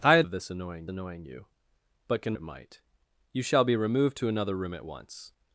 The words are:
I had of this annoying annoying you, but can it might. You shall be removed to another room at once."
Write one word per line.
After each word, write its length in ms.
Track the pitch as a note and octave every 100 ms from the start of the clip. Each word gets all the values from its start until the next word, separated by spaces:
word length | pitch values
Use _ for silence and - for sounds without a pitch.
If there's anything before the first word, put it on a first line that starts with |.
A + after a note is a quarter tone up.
I 120 | C#3+
had 120 | E3
of 100 | F2+
this 200 | F#2 -
annoying 380 | F2+ F2+ E2+ E2
annoying 360 | F#2+ F2+ E2+
you, 220 | D#2 B1 - _ _ _ _ _ -
but 140 | A#2
can 160 | A2+
it 100 | G#2+
might. 400 | D#2+ C2+ - - _ _ _ _ _
You 100 | B2+
shall 220 | B2 C#3
be 120 | B2 A2+
removed 420 | A2 B2 C#3+ -
to 100 | A#2+
another 280 | G#2+ G2 F#2+
room 180 | F2+
at 120 | E2+ D#2+
once." 460 | C#2 - - - _ _